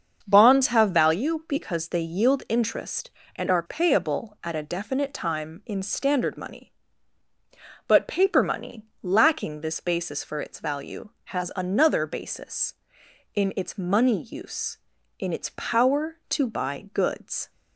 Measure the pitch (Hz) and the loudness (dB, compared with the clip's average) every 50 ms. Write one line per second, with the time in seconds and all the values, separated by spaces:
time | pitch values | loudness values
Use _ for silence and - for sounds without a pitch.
0 | _ _ _ _ _ - 190 202 214 247 269 269 254 - 233 233 220 202 170 170 | _ _ _ _ _ 6 8 8 10 10 8 6 4 2 4 4 4 4 4 4
1 | 156 160 160 190 247 311 330 320 - - 285 - - - 185 165 - - - 170 | 4 4 4 2 0 -2 -2 -4 -4 -4 -4 -4 -4 -4 -4 -4 -4 -2 -2 -2
2 | 165 165 165 185 220 254 277 269 - - - 240 226 - - 120 - - - - | -2 -2 0 2 4 4 2 2 0 -2 0 0 0 0 -4 -8 -10 -8 -10 -12
3 | - - _ - - - _ - 180 - 185 175 170 _ - - 339 349 269 185 | -12 -14 _ -20 -20 -16 _ -6 0 0 0 0 0 _ -4 0 2 2 2 2
4 | 170 156 143 143 - 214 - _ - 170 160 156 151 - - 185 208 - 262 269 | 2 0 -2 -4 -4 -8 -16 _ -8 -4 -4 -4 -4 -4 -6 -6 -4 -4 -2 -2
5 | 285 - - - - 170 160 156 151 160 160 - _ - 208 196 190 - - - | -2 -4 -6 -6 -4 -4 -2 -4 -6 -8 -12 -14 _ -6 -4 -4 -4 -4 -6 -2
6 | - 277 294 269 190 156 - - - - - - - _ _ _ _ _ _ _ | 0 0 2 2 0 -2 -4 -6 -10 -10 -12 -16 -18 _ _ _ _ _ _ _
7 | _ _ _ _ _ _ _ _ _ _ - - - - - - _ - 214 202 | _ _ _ _ _ _ _ _ _ _ -20 -20 -20 -20 -20 -20 _ 4 4 4
8 | 208 - - 330 381 392 - 294 202 156 - - - - - 214 - _ _ _ | 4 2 2 2 2 4 4 2 2 2 -2 -4 -6 -12 -14 -14 -18 _ _ _
9 | - 180 185 208 247 320 311 - 220 156 151 151 156 160 156 - _ 175 175 170 | -4 0 2 4 4 4 2 0 -6 -6 -6 -4 -6 -6 -6 -4 _ -2 -2 -2
10 | 170 - 147 - - - 156 151 - - - - - 156 143 143 - 78 90 92 | -4 -6 -10 -10 -8 -6 -6 -6 -6 -8 -10 -8 -6 -6 -6 -6 -6 -8 -10 -10
11 | - 208 _ _ _ - - 180 180 170 - - 180 180 190 233 311 311 208 160 | -10 -12 _ _ _ -6 -6 -4 -4 -4 -4 -4 -2 0 2 4 4 4 4 0
12 | 151 151 - 120 - - - - - - - - - - _ _ _ _ _ _ | -2 -2 -4 -8 -8 -10 -12 -12 -12 -10 -6 -6 -6 -8 _ _ _ _ _ _
13 | - - _ _ _ _ _ 202 196 190 - 190 180 - - - 180 180 190 220 | -20 -20 _ _ _ _ _ 0 0 0 0 -4 -6 -6 -6 -6 0 2 2 4
14 | 247 254 226 170 131 113 - 123 - - - - - - - _ _ _ _ _ | 4 4 2 0 -2 -6 -10 -12 -10 -10 -10 -8 -8 -10 -10 _ _ _ _ _
15 | _ _ _ _ 190 180 170 - - - _ - - - - 226 247 262 277 294 | _ _ _ _ -4 -4 -4 -4 -6 -10 _ -8 -8 0 2 4 4 4 2 0
16 | 302 320 320 _ _ _ - - 269 220 220 - 131 135 143 - - - _ - | -2 -4 -8 _ _ _ -2 -2 -2 -2 -2 -4 -4 -4 -6 -8 -12 -4 _ 0
17 | 185 147 - - - - - - - _ _ _ _ _ _ | 2 2 0 -4 -10 -10 -10 -10 -10 _ _ _ _ _ _